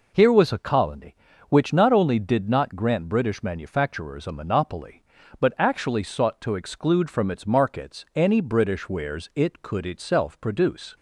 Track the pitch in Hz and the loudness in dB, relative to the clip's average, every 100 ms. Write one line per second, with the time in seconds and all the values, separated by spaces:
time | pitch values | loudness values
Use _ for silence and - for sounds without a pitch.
0 | _ - 226 226 165 - - 143 82 73 | _ 4 6 6 4 0 0 0 0 -4
1 | - _ _ _ - 143 143 151 226 226 | -18 _ _ _ 2 2 4 4 4 4
2 | 165 117 98 117 98 123 143 92 117 110 | 4 0 0 -2 2 0 0 -4 -2 -2
3 | 82 110 117 98 98 85 76 139 139 - | -2 -2 -2 -4 -6 -8 -4 -2 -2 -4
4 | 78 69 90 73 80 123 156 87 71 - | -10 -12 -12 -10 0 0 0 -8 -12 -20
5 | _ _ - - 131 - 202 269 - 117 | _ _ -20 -2 -2 2 0 0 -4 -4
6 | 101 - 113 - - 98 - - 156 175 | -4 -2 -2 -2 -6 -6 -8 -6 0 0
7 | 170 - 98 87 104 127 135 - 69 - | 0 -2 -2 -4 0 2 2 -4 -14 -16
8 | - 156 180 220 143 113 101 95 - 92 | -10 0 2 2 2 0 0 -2 -4 -6
9 | 73 78 - - 165 _ - 101 87 87 | -6 -8 -8 -2 -2 _ -8 -6 -6 -10
10 | - 170 78 _ 113 107 175 - - - | -2 -2 -2 _ -6 0 -2 -2 -18 -20